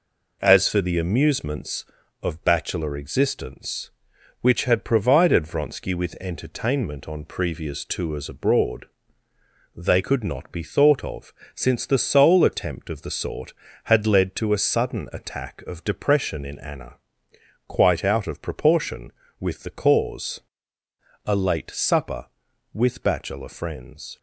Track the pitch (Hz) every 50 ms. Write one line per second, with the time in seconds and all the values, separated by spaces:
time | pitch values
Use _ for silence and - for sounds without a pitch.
0 | _ _ _ _ _ _ _ _ - 98 95 95 - - - 104 87 90 87 85
1 | 82 85 101 123 147 151 139 - - 73 76 - - - - - - _ _ _
2 | _ _ _ _ - 90 78 - _ 87 85 82 - - - 85 78 73 71 71
3 | 71 - - 127 139 - - - - 65 - - - - - - - - _ _
4 | _ _ _ _ _ _ _ _ - 127 120 - - 127 120 104 _ - 117 107
5 | 98 123 135 160 180 165 135 90 78 - - 80 73 - - - - 95 90 87
6 | 90 87 - - - 92 85 - - 78 _ - - 117 139 143 110 78 73 69
7 | - - 78 76 76 - - - 92 87 80 78 80 73 69 - - _ - -
8 | 90 80 76 73 71 - 69 69 - 104 120 120 87 62 62 64 - _ _ _
9 | _ _ _ _ _ _ _ _ _ _ _ _ _ _ _ - 90 95 90 95
10 | 92 - 139 131 113 87 71 64 - - - 82 78 - - 139 143 151 143 -
11 | - 71 55 57 - - _ _ - - _ - - 127 127 113 - - 139 131
12 | - - - 139 139 160 185 185 156 107 - - - 80 67 - _ - 80 71
13 | - - - - - 65 58 62 64 - - _ - - - - _ - 113 110
14 | 104 110 104 98 95 95 _ - 113 104 104 98 - - - 117 123 131 - 101
15 | 73 - - - _ - - - 65 67 _ - - - 90 82 _ 104 95 _
16 | - - 143 143 - - - 73 69 69 71 - - 73 71 67 62 60 - _
17 | _ _ _ _ _ _ _ _ _ _ _ _ _ _ - 117 98 92 87 -
18 | - 98 104 113 - 85 73 - - - 80 - - 151 165 160 - - - 58
19 | 58 57 _ _ _ _ _ _ 92 90 - - - - _ - - 143 143 110
20 | 69 60 58 60 - - - - _ _ _ _ _ _ _ _ _ _ _ _
21 | _ _ _ _ _ - 104 101 95 95 85 82 - - - - - - 170 156
22 | - - 67 60 - _ _ _ _ _ _ _ _ _ - 110 120 123 - -
23 | _ 101 82 69 - - 69 69 65 67 - - 85 82 78 65 62 65 65 76
24 | - - - _